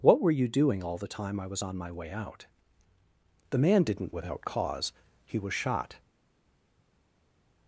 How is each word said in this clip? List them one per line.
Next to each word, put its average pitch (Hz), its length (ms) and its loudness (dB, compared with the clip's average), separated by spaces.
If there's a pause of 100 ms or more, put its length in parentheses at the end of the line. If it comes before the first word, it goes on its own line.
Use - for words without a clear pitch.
"What 190 180 8
were 196 120 4
you 131 160 2
doing 117 360 2
all 87 140 -4
the 95 100 -6
time 101 320 -6
I 95 60 -6
was 95 160 -6
on 95 160 -6
my 87 140 -8
way 85 180 -10
out? 101 380 -10 (1040)
The 131 80 2
man 180 240 6
didn't 98 280 -2
without 78 340 -8
cause. 71 480 -4 (320)
He - 140 -6
was 95 160 -4
shot. - 420 -4 (1700)